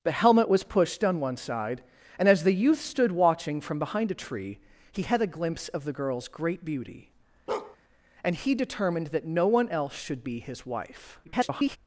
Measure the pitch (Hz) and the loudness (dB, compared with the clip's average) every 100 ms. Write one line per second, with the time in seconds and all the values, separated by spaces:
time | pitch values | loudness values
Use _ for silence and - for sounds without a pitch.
0 | 170 - 220 226 214 190 - 202 175 - | -2 4 6 8 6 2 4 2 2 2
1 | 202 175 131 123 - 117 107 127 - _ | -2 0 -4 -6 -6 -4 -4 -6 -10 _
2 | - - 196 196 180 185 262 311 - - | -20 2 6 6 4 2 2 2 -2 0
3 | 240 175 175 165 - 147 - 151 147 208 | 0 4 4 4 -4 -6 -4 -4 -2 -2
4 | 220 185 - 117 98 101 - _ - - | -2 -4 -6 -8 -8 -10 -18 _ -10 -6
5 | 175 233 208 156 165 160 - 160 143 135 | 0 0 0 -2 -4 -4 -6 -6 -6 -4
6 | 139 127 - - 165 170 160 143 120 127 | -4 -4 -8 -4 -4 -4 -6 -6 -8 -14
7 | - _ _ _ - - - - _ _ | -20 _ _ _ -6 -6 -6 -20 _ _
8 | _ _ 175 165 269 254 254 - 190 170 | _ _ -4 -2 -2 0 -2 -2 -2 0
9 | 156 151 160 165 185 233 233 165 139 - | -2 -4 -2 2 4 4 2 -2 -4 -8
10 | - 135 127 120 117 123 123 117 - - | -8 -6 -6 -8 -8 -12 -6 -6 -6 -14
11 | - - - - - - 277 - | -20 -20 -4 -2 -2 0 -2 0